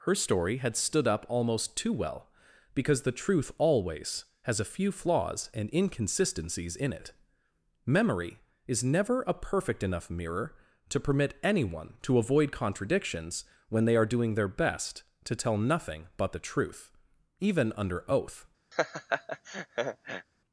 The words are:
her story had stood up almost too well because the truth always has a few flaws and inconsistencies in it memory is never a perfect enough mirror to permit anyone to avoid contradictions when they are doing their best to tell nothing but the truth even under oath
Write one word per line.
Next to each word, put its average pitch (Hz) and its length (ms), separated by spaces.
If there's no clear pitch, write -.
her 180 120
story 98 420
had 131 180
stood 147 320
up 107 220
almost 117 480
too 226 160
well 80 360
because 135 300
the 127 80
truth 160 480
always 104 680
has 110 160
a 104 60
few 196 260
flaws 143 640
and 107 180
inconsistencies 87 1040
in 135 160
it 82 220
memory 120 540
is 120 160
never 202 400
a 180 120
perfect - 480
enough 92 260
mirror 87 480
to 139 100
permit 143 440
anyone 113 580
to 123 160
avoid 139 340
contradictions 101 920
when 113 160
they 117 100
are 110 180
doing 117 200
their 104 140
best - 560
to 120 100
tell 110 220
nothing 104 500
but 95 140
the 85 140
truth - 460
even 170 340
under 90 360
oath - 380